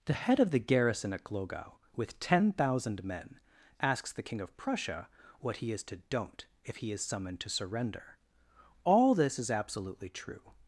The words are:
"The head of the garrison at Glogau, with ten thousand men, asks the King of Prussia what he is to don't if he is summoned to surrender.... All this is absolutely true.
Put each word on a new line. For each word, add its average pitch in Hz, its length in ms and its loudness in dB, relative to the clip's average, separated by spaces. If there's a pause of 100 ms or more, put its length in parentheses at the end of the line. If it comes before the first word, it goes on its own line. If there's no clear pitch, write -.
"The 156 80 0
head 262 260 2
of 214 120 4
the 135 80 4
garrison 120 540 2
at 92 100 -6
Glogau, 95 500 -6 (220)
with - 240 -6
ten 196 340 4
thousand 127 500 0
men, 92 360 -8 (400)
asks 135 320 0
the - 120 -10
King 110 180 -6
of - 160 -10
Prussia - 540 -6 (320)
what 117 160 -4
he 113 160 -4
is 104 120 -6
to 92 120 -10
don't 101 500 -6 (180)
if - 120 -10
he 110 160 -6
is 98 80 -6
summoned 95 400 -6
to - 80 -10
surrender.... 107 680 -4 (680)
All 240 280 8
this 151 260 4
is 117 120 -2
absolutely 98 580 -4
true. - 440 -12 (140)